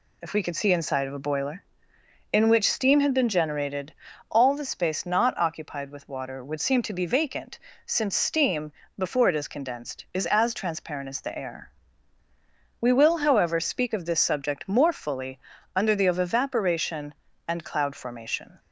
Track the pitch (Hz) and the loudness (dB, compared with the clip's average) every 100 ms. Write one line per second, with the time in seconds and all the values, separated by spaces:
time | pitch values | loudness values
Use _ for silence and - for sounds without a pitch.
0 | _ _ 170 208 180 165 208 175 160 143 | _ _ -4 -2 -2 -2 0 0 2 0
1 | 135 139 143 139 139 175 _ _ _ _ | 0 -4 -2 -2 -2 -6 _ _ _ _
2 | _ _ _ 208 220 226 - - 262 285 | _ _ _ 2 4 4 2 0 4 6
3 | 285 262 240 190 160 147 143 143 143 - | 4 2 2 2 2 0 -2 -4 -8 -16
4 | - - _ 226 254 285 277 - 165 151 | -20 -20 _ 4 4 4 -4 -2 -2 -2
5 | 175 180 247 - 165 156 151 147 143 143 | 0 2 2 2 -2 -2 -8 -8 -8 -10
6 | - 131 131 135 131 151 - 262 - 180 | -8 -8 -6 -8 -8 -6 0 0 0 -4
7 | 175 254 320 - - - - - - - | 0 0 0 -6 -10 -18 -20 -20 -8 -4
8 | 208 - - 214 269 156 151 _ - - | -2 -2 -2 2 2 0 -6 _ -20 -8
9 | 185 254 226 151 143 147 131 120 - - | -2 2 2 2 -4 -8 -8 -8 -10 -14
10 | - 185 196 214 233 - 185 160 - 143 | -8 -6 0 2 2 -2 -6 -6 -6 -8
11 | 139 139 - 139 135 123 - _ _ _ | -6 -8 -8 -6 -8 -10 -18 _ _ _
12 | _ _ _ _ _ _ _ _ 240 247 | _ _ _ _ _ _ _ _ 2 6
13 | 302 330 302 247 170 165 - - 247 202 | 6 6 4 4 4 0 -2 -2 -2 -2
14 | 165 165 - 147 143 143 - 208 330 - | -2 0 0 0 -2 -6 0 2 2 2
15 | - 131 131 131 - - _ 185 220 202 | -6 -4 -6 -10 -20 -20 _ 0 2 4
16 | 190 175 180 226 269 233 190 170 - 156 | 2 2 2 2 2 0 0 0 -2 -4
17 | 147 - _ _ - 170 - 151 143 - | -6 -12 _ _ -6 -6 -4 -2 -2 -2
18 | 123 120 113 - - - _ | -10 -10 -6 -8 -8 -20 _